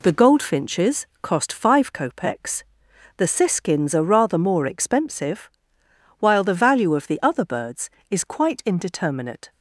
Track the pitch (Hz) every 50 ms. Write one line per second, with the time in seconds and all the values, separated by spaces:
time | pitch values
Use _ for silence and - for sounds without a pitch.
0 | - 185 156 - 240 254 285 285 - - 165 139 143 - - - 175 233 294 -
1 | - _ _ _ - - 170 151 - - - - - 226 262 285 254 - - -
2 | 147 123 _ - - 160 - - - - - - - _ _ _ _ _ _ _
3 | - - _ - 190 165 - - 359 339 - - _ - 156 147 147 143 175 160
4 | 156 175 214 220 226 208 - 160 170 196 190 170 139 135 - - - - 240 277
5 | 311 269 - - 143 143 180 - - - _ _ _ _ _ _ _ _ _ _
6 | _ _ _ _ - 208 214 202 190 202 190 175 233 254 277 254 214 170 151 143
7 | - - 151 147 - 285 330 - 196 _ 123 120 117 117 143 - - - _ _
8 | _ _ 202 175 - _ - - 302 320 - - _ 226 185 175 - 180 - -
9 | 190 156 139 131 123 123 113 - - - _ _